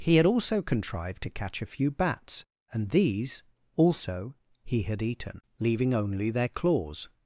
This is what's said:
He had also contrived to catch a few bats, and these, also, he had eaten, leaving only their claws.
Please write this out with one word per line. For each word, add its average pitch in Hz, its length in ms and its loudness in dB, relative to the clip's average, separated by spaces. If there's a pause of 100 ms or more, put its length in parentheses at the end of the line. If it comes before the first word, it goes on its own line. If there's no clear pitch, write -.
He 165 140 4
had 160 100 8
also 214 380 2
contrived 92 580 -4
to - 80 -6
catch - 320 -6
a 107 60 -6
few 139 240 -2
bats, - 520 -4 (300)
and 107 160 -2
these, 127 540 0 (320)
also, 131 580 2 (300)
he 117 180 0
had 104 220 -4
eaten, - 380 -6 (180)
leaving 117 340 2
only 104 380 0
their 120 160 0
claws. 104 600 -2 (180)